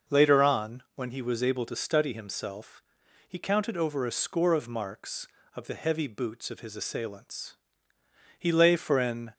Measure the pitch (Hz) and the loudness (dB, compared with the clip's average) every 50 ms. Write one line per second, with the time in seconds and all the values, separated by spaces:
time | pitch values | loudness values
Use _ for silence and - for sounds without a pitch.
0 | _ _ 143 143 147 143 143 139 139 143 139 110 107 107 117 131 _ _ _ - | _ _ 6 6 8 8 8 6 6 4 4 2 -2 -6 -10 -16 _ _ _ -8
1 | 127 123 117 135 120 120 120 113 123 127 127 123 117 - 117 - - - - 151 | -8 -6 -6 -6 -2 -2 -2 0 0 0 0 0 -4 -4 -6 -8 -4 0 2 2
2 | 151 139 107 110 104 101 - - - 101 98 104 113 - - - _ _ _ _ | 2 0 -6 -8 -10 -10 -10 -8 -8 -8 -8 -8 -12 -16 -20 -20 _ _ _ _
3 | _ _ _ _ _ _ - 175 - - 196 214 208 - 196 175 165 156 143 143 | _ _ _ _ _ _ -12 -10 -2 0 0 0 0 -2 -2 -2 -2 -2 0 -2
4 | 127 120 - - - - - 165 175 175 170 151 123 117 120 113 104 98 107 _ | -2 -2 -2 -4 -6 -2 0 0 2 4 2 2 0 -4 -6 -6 -6 -6 -8 _
5 | - - - - - _ _ _ _ _ _ 123 113 - 120 101 - 160 156 156 | -14 -12 -12 -12 -12 _ _ _ _ _ _ -12 -10 -10 -10 -4 -2 -2 0 0
6 | 156 123 104 - 127 113 110 _ - - 117 - - 110 101 107 - - - 127 | -2 -6 -4 -4 -4 -4 -4 _ -10 -10 -10 -10 -10 -12 -10 -8 -8 -6 -4 -4
7 | 113 107 101 98 120 _ - - - - - _ _ _ _ _ _ _ _ _ | -4 -4 -8 -12 -16 _ -14 -14 -14 -14 -18 _ _ _ _ _ _ _ _ _
8 | _ _ _ _ _ _ _ _ - 175 165 165 170 170 175 165 - - 147 131 | _ _ _ _ _ _ _ _ -2 2 6 6 8 6 6 2 2 2 2 2
9 | 123 123 117 117 117 117 - | 4 0 -2 -4 -8 -10 -12